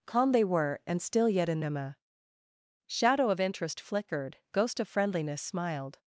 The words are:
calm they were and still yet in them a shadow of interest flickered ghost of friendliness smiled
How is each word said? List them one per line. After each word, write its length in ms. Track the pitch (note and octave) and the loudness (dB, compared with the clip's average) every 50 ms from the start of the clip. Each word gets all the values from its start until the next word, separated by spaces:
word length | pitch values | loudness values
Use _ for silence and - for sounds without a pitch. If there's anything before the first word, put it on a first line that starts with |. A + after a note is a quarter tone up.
| _ | _
calm 260 | - - A#3+ C4 C4+ | 0 0 2 4 4
they 120 | B3+ A#3 G#3+ | 4 4 4
were 380 | F#3 F3+ E3 D3+ C#3+ C#3+ - _ | 4 2 2 2 0 -2 -4 _
and 160 | - F3 F3 | -4 -4 -4
still 280 | - - - A3+ A#3 A3+ | -4 0 2 2 4 4
yet 180 | G3 F#3 E3+ E3+ | 2 2 0 0
in 120 | D#3+ D#3 | 0 -2
them 160 | D3+ D3 D3 | -2 -4 -4
a 200 | C#3+ C#3 C3+ C#3+ _ _ _ _ _ _ _ _ _ _ _ _ _ _ _ _ _ _ | -4 -6 -8 -10 _ _ _ _ _ _ _ _ _ _ _ _ _ _ _ _ _ _
shadow 420 | _ - - A#3+ A#3 C4+ C#4+ C4+ A3 | _ -2 2 4 4 4 4 4 2
of 100 | F#3+ E3+ | 2 2
interest 400 | F#3 F#3+ F#3+ - E3+ D#3 - - | 0 -2 -2 -4 -6 -6 -6 -10
flickered 580 | - - G#3 G3+ G#3 _ E3+ D3 C3+ C3+ - _ _ _ | -10 -4 -4 -4 -4 _ -6 -6 -6 -6 -12 _ _ _
ghost 280 | - G3 A3 A#3+ - - | 0 0 0 0 0 -4
of 80 | G#3+ | -6
friendliness 540 | - - G3+ G3+ G3+ F#3 E3+ D#3 D3+ D3 C#3+ | -2 0 0 0 0 0 -2 -2 -4 -6 -6
smiled 580 | - - - F3+ F3 F3 D#3 C#3 C3+ C3+ - _ _ _ _ _ | -8 -8 -6 -4 -4 -4 -4 -6 -6 -10 -12 _ _ _ _ _